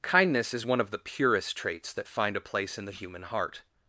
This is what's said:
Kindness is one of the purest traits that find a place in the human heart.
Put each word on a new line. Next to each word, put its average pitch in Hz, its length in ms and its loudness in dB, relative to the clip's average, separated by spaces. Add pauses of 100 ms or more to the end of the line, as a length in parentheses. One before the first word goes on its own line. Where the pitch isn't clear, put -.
Kindness 175 520 4
is 117 120 -4
one 123 160 2
of 101 120 0
the 104 60 -6
purest - 600 0
traits 85 360 -6
that - 140 -8
find 104 280 -2
a 95 60 -2
place 101 360 -4
in 101 80 -8
the 98 60 -8
human 92 320 -12
heart. 101 400 -6 (240)